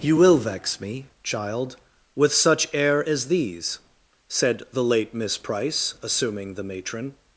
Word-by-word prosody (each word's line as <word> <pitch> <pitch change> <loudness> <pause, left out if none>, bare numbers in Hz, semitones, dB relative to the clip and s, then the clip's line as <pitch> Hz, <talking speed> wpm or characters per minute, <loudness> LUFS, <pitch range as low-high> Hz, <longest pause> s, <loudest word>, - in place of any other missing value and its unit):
'You 155 +2 +4
will 175 -1 +8
vex 110 -7 -4
me, 130 +7 -10
child, 120 +4 -5 0.4
with 145 +1 +4
such 160 +1 +5
air 145 +1 +2
as 145 -5 0
these,' 95 - -2 0.5
said - - +1
the 130 -1 -1
late 115 -3 +1
Miss 110 -3 -2
Price, - - -2
assuming 100 -3 -2
the 100 - -8
matron. 115 +8 -9
125 Hz, 145 wpm, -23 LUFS, 105-145 Hz, 0.5 s, will